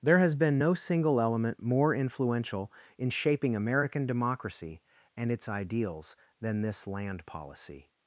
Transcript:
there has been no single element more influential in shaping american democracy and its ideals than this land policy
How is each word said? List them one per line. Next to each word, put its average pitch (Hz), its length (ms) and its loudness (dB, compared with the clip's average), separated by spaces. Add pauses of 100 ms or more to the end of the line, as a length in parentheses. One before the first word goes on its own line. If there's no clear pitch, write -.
there 156 140 6
has 180 160 6
been 143 300 4
no 160 140 4
single 156 460 2
element 113 400 0
more 131 320 2
influential 120 800 -2 (260)
in 127 120 -2
shaping 143 460 0
american 135 500 0
democracy 120 760 -4 (360)
and 117 160 -2
its - 160 -6
ideals 101 680 -4 (240)
than 107 220 -2
this 107 240 -4
land 98 400 -8
policy 71 640 -14 (180)